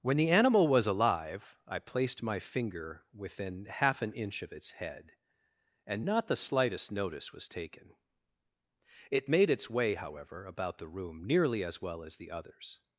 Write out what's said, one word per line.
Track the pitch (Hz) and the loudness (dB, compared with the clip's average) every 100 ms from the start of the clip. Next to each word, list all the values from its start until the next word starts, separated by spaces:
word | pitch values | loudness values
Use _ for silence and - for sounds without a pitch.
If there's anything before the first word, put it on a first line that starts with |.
When | 123 143 | 2 4
the | 160 | 6
animal | 180 254 220 160 | 6 8 6 8
was | 131 107 | 6 4
alive | 98 117 85 80 92 - _ - | 4 4 2 -4 -10 -12 _ -8
I | 87 | -8
placed | - 127 127 - | -4 -2 -2 -2
my | 113 101 | -4 -4
finger | - 127 117 87 80 80 _ | -4 -4 -4 -6 -10 -12 _
within | 104 95 - 95 92 | -12 -12 -6 -8 -8
half | 98 - 139 135 | -10 0 2 2
an | 110 | -4
inch | 117 101 - | -4 -6 -6
of | 87 | -10
its | 78 - | -10 -12
head, | - 85 73 82 _ _ _ _ _ _ _ - | -8 -10 -10 -18 _ _ _ _ _ _ _ -6
and | 104 156 | -4 0
not | 220 226 | -2 0
the | 131 | -4
slightest | - 135 127 90 - | 0 2 2 0 -4
notice | 101 98 73 - | -2 -4 -4 -10
was | - - | -10 -10
taken: | - 82 - - _ _ _ _ _ _ _ _ _ _ - - | -8 -10 -12 -20 _ _ _ _ _ _ _ _ _ _ -20 -2
it | 135 - | -2 2
made | 160 190 | 4 6
its | 139 - | 4 0
way, | 117 113 87 | 2 2 0
however, | 80 73 71 85 95 | -6 -10 -12 -12 -10
about | 85 92 - | -6 -6 -6
the | 80 | -10
room | 90 87 80 | -8 -8 -8
nearly | 95 170 156 113 | 2 4 4 0
as | 87 - | -2 -4
well | 92 82 | -6 -6
as | 80 - | -10 -12
the | 82 | -10
others. | 85 - - - - _ | -10 -10 -16 -16 -16 _